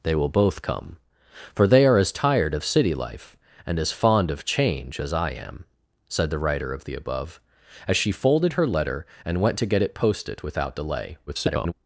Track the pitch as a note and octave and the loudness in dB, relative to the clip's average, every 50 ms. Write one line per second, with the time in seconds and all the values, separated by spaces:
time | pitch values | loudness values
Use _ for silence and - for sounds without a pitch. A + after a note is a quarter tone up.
0 | - E2 D#2+ D#2 D2 C#2+ - G#2 G2+ G2 - - - - C2+ - - E2 E2 _ | 0 0 0 2 0 2 4 4 4 4 2 -2 -6 -6 -6 -6 -8 -14 -18 _
1 | _ _ _ _ _ _ _ - - - _ - G2+ G2 B2 C3 C#3 C3+ B2 G2+ | _ _ _ _ _ _ _ -20 -20 -12 _ 4 6 8 8 8 8 8 6 6
2 | F#2+ - - - - C#3+ C#3+ A#2+ D#2+ D#2 - D2+ - - - D#3 B2+ F#2 D2 C2 | 4 2 0 0 0 2 2 2 2 0 -2 -4 -4 0 2 2 2 2 0 -2
3 | B1 A1 A1 - - - _ _ _ _ _ - - - E2+ D#2+ D#2+ - - - | -6 -8 -8 -14 -16 -20 _ _ _ _ _ -16 -8 -4 -4 -2 -2 -4 -4 2
4 | - A2+ A2 G#2+ F#2 D#2 D2+ - - - - - C#3 A#2+ D2+ C2 B1 C2 - - | 2 4 4 4 2 0 -2 -6 -4 -4 0 0 0 0 0 -4 -8 -10 -8 -8
5 | C#2+ C#2+ E2 D#2+ E2+ D2+ B1+ - - - - - - _ _ _ _ _ _ _ | -6 -4 -2 -2 -2 -4 -6 -8 -12 -14 -14 -16 -18 _ _ _ _ _ _ _
6 | _ _ - - E2+ D2+ D#2+ D2 D#2 D2+ D2 C#2+ C#2 C2 C2+ C#2 - - C2+ C2 | _ _ -2 -2 -2 -2 -2 -2 0 -2 -2 -2 -4 -6 -8 -8 -8 -10 -10 -8
7 | - - C2 C2 C2+ D#2+ - - _ _ _ _ _ _ - - - - F#2+ - | -6 -6 -6 -6 -6 -10 -14 -20 _ _ _ _ _ _ -20 -10 -4 -2 -2 0
8 | - G#2+ F#2+ - - C3 C#3+ D#3+ E3+ F3 - - E3+ C3 F2 D#2 D2 C2+ C2 C#2+ | 0 -2 -2 2 2 2 4 4 2 0 0 0 -2 0 0 -2 -2 -2 -6 -8
9 | - _ - - - E2 E2+ F2 G2 A#2 - - A#2+ G2 G#2 G2 G2 - - - | -10 _ -20 -12 -6 -4 -2 0 0 0 0 -2 -2 0 2 0 0 0 -2 0
10 | - A2 G2+ - - - - - - D2+ - - C#2+ C#2 - - D2+ D2+ D2 B1+ | 0 0 0 0 -6 -12 -12 -10 -10 -6 -4 -4 -4 -4 -6 -8 -6 -6 -6 -6
11 | G1+ - D#2 _ _ D2 D2+ - - - D2+ - - E2 - _ _ | -6 -10 -14 _ _ -10 -10 -4 -4 -2 -2 -2 -2 -2 -6 _ _